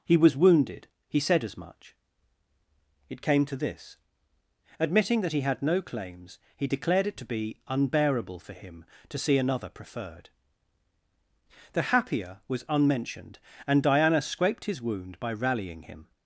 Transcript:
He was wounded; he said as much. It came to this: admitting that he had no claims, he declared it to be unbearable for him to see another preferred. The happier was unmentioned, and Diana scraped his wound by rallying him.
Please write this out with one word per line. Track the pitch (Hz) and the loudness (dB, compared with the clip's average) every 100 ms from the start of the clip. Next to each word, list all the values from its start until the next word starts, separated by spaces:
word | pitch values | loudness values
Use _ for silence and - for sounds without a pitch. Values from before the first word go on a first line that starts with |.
He | - 165 | 4 6
was | 160 135 | 6 6
wounded; | 185 165 - 90 - _ _ | 6 6 4 -4 -16 _ _
he | 147 | -4
said | - 175 | 0 0
as | 110 - | 0 -10
much. | 85 - - _ _ _ _ _ _ _ _ _ _ _ _ | -16 -18 -20 _ _ _ _ _ _ _ _ _ _ _ _
It | 127 | -6
came | - 143 | 2 2
to | 139 | 2
this: | 131 139 85 - - _ _ _ _ _ _ _ - | -2 -4 -6 -18 -20 _ _ _ _ _ _ _ -4
admitting | 156 190 - 233 | 0 2 2 0
that | 180 | 0
he | 147 | -2
had | 135 131 | -2 0
no | 143 185 | 0 0
claims, | - 120 92 90 87 - _ _ | -2 -8 -8 -12 -18 -20 _ _
he | |
declared | 135 139 - 185 | -4 -2 0 0
it | 196 - | 0 -6
to | |
be | 117 113 110 - - | -6 -4 -4 -8 -6
unbearable | 135 139 151 151 127 95 87 | -2 0 2 2 0 -4 -12
for | - | -14
him | - 92 85 82 - - | -16 -14 -16 -20 -20 -12
to | 143 | -6
see | - 139 | 2 2
another | 127 127 90 | 2 -2 -6
preferred. | - - 120 95 82 - _ _ _ _ _ _ _ _ _ _ _ _ - - | -14 -12 -10 -10 -14 -20 _ _ _ _ _ _ _ _ _ _ _ _ -20 -6
The | 175 139 | -4 0
happier | 247 240 127 90 95 - | 0 0 -6 -6 -16 -8
was | 127 - | -8 -2
unmentioned, | 147 143 131 117 95 92 95 - - - | 2 2 2 -4 -12 -16 -20 -20 -14 0
and | 143 | 2
Diana | 143 139 160 160 | 4 4 4 2
scraped | - - 180 226 | 0 -2 -2 0
his | - 156 | -6 -4
wound | 117 101 92 90 | -4 -4 -6 -8
by | 117 | -6
rallying | 110 127 123 92 82 | -2 -2 -2 -4 -10
him. | - 80 80 _ | -14 -18 -18 _